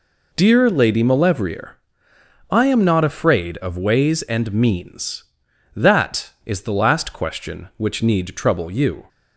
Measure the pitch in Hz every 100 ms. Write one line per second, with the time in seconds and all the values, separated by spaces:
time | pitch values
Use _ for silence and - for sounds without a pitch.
0 | _ _ _ - 202 240 247 165 113 107
1 | 117 131 175 170 92 - - - _ _
2 | _ _ _ _ _ 202 269 254 185 165
3 | 156 - 165 120 85 - 92 87 98 120
4 | 147 156 - 113 107 104 120 90 - -
5 | - - _ _ _ _ _ - 143 196
6 | 87 - - _ - 98 - 98 110 160
7 | - - 82 - - 85 87 _ 107 -
8 | 113 101 90 - 123 90 85 104 139 80
9 | - _ _